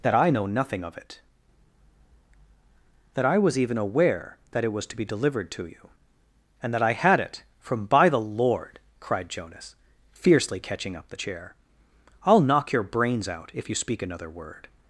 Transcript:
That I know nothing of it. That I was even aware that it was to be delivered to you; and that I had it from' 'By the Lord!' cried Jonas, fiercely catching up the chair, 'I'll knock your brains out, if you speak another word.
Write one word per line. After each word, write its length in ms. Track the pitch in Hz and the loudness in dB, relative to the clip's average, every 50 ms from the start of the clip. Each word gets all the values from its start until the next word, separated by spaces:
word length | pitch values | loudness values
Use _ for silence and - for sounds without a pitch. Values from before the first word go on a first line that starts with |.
That 140 | - 127 107 | 2 4 4
I 140 | 117 151 180 | 6 4 4
know 160 | 143 110 98 | 4 2 0
nothing 380 | 98 101 127 135 - - 95 87 | -2 -2 -2 -2 -4 -6 -8 -8
of 140 | 82 - | -10 -12
it. 240 | - - _ - - _ _ _ _ _ _ _ _ _ _ _ _ _ _ _ _ _ _ _ _ _ _ _ _ - _ _ _ _ _ _ _ _ _ _ _ _ _ _ | -14 -18 _ -20 -20 _ _ _ _ _ _ _ _ _ _ _ _ _ _ _ _ _ _ _ _ _ _ _ _ -20 _ _ _ _ _ _ _ _ _ _ _ _ _ _
That 120 | 135 127 | 0 0
I 120 | 131 170 | 2 2
was 200 | 208 202 170 127 135 | 4 2 2 2 2
even 180 | 127 117 120 | 0 0 0
aware 600 | 113 104 98 104 143 175 160 101 85 - - - _ _ _ | -4 -4 -2 2 2 2 2 2 -2 -8 -16 -20 _ _ _
that 120 | - 120 117 | -4 -2 -2
it 80 | 113 | -2
was 140 | 104 107 - | -2 -4 -8
to 80 | - - | -8 -8
be 100 | 117 110 | -8 -6
delivered 460 | 101 110 101 127 147 139 117 90 80 | -6 -4 -2 -2 -2 -2 -2 -8 -8
to 160 | - - 90 | -10 -12 -12
you; 240 | 82 - - - - _ _ _ _ _ _ _ _ _ _ _ _ _ _ | -14 -14 -20 -20 -20 _ _ _ _ _ _ _ _ _ _ _ _ _ _
and 120 | - 117 117 | -6 -4 0
that 80 | 113 | 0
I 100 | 117 113 | 0 0
had 280 | 113 - - 180 196 151 | 0 2 2 2 2 2
it 240 | 95 - - - - _ _ _ | 0 -6 -10 -18 -20 _ _ _
from' 260 | - - 131 113 101 | -6 -6 -6 -6 0
'By 240 | 101 139 139 170 180 | 2 4 6 6 6
the 100 | 147 120 | 4 2
Lord!' 600 | 107 107 104 110 123 127 113 85 80 - - - _ _ _ _ | -2 -4 -2 0 2 2 2 0 -4 -12 -20 -20 _ _ _ _
cried 300 | - - 113 95 90 87 | -4 -4 -4 -4 -4 -8
Jonas, 460 | - 90 85 82 87 - - - - _ _ _ _ _ _ _ | -12 -12 -12 -14 -16 -20 -20 -20 -20 _ _ _ _ _ _ _
fiercely 480 | _ - - 185 165 131 - - 104 92 | _ 0 6 6 6 6 4 0 -6 -8
catching 360 | - - 101 - - 98 90 | -6 -8 -8 -6 -6 -10 -10
up 140 | 82 - _ | -10 -12 _
the 60 | - | -14
chair, 420 | - - 104 92 85 87 95 - _ _ _ _ _ _ _ _ _ _ - _ _ - | -12 -10 -10 -10 -10 -14 -18 -20 _ _ _ _ _ _ _ _ _ _ -20 _ _ 4
'I'll 160 | 185 214 220 | 6 6 6
knock 320 | 147 127 143 147 135 - | 6 6 4 2 2 2
your 120 | - 123 101 | -2 -2 -2
brains 440 | 95 - 117 120 120 123 113 95 | 0 0 0 0 2 0 -2 -4
out, 240 | 92 85 82 82 - - | -6 -8 -10 -12 -10 -10
if 160 | - - - | -10 -8 -6
you 60 | 107 | -6
speak 260 | - - - 117 - | -6 -4 -6 -6 -6
another 280 | 98 90 87 85 85 80 | -6 -10 -8 -10 -12 -12
word. 380 | 80 87 80 78 - - - - _ _ _ | -12 -14 -14 -14 -16 -18 -20 -20 _ _ _